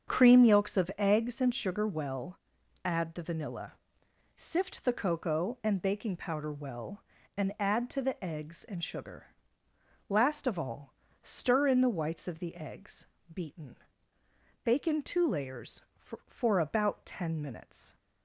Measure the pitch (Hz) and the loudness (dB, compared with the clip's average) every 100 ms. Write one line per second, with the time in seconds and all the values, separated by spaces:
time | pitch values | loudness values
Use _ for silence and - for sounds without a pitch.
0 | - - 240 247 240 208 208 208 175 - | -4 6 10 10 10 8 4 0 0 0
1 | 202 214 233 - 254 - 190 180 214 156 | 2 2 2 -2 -2 0 -4 -2 -2 -2
2 | 143 131 143 180 _ _ _ _ 185 170 | -4 -4 -6 -12 _ _ _ _ -2 -2
3 | 165 170 160 160 139 117 104 - _ _ | -2 -4 -4 -4 -4 -6 -10 -14 _ _
4 | _ _ _ _ - 339 381 - - 240 | _ _ _ _ -4 -2 -2 -4 -4 -2
5 | 190 170 180 156 185 247 226 196 190 208 | -2 -2 0 0 -2 -2 -2 0 0 -2
6 | 220 180 - 156 151 147 143 120 113 202 | -4 -6 -4 -4 -4 -6 -8 -6 -8 -10
7 | _ _ _ - 196 - 202 220 247 277 | _ _ _ -4 -4 -2 0 0 -2 -2
8 | 254 - 175 156 156 165 - 175 - - | -2 -4 -6 -6 -8 -12 -8 -6 -6 -8
9 | - 90 - _ _ _ _ _ _ _ | -10 -16 -18 _ _ _ _ _ _ _
10 | _ 202 269 294 254 175 131 120 147 _ | _ 2 2 0 -2 -2 -4 -6 -12 _
11 | _ _ - - - 262 285 254 254 185 | _ _ -10 -4 2 4 6 4 4 2
12 | 151 165 - 160 170 180 147 110 190 - | -2 -4 -8 -6 -8 -8 -10 -10 -14 -18
13 | - _ _ 165 160 - 143 - _ _ | -18 _ _ -8 -8 -8 -14 -16 _ _
14 | _ _ _ _ _ _ - 233 - 302 | _ _ _ _ _ _ 0 2 2 -2
15 | - 349 339 170 131 131 - - _ _ | 0 0 2 0 -4 -10 -12 -16 _ _
16 | - - _ - 233 196 156 214 208 - | -16 -16 _ -2 2 2 2 2 0 -2
17 | - - 165 160 147 - - - - - | -12 -6 -4 -2 -4 -10 -14 -16 -16 -18
18 | _ _ | _ _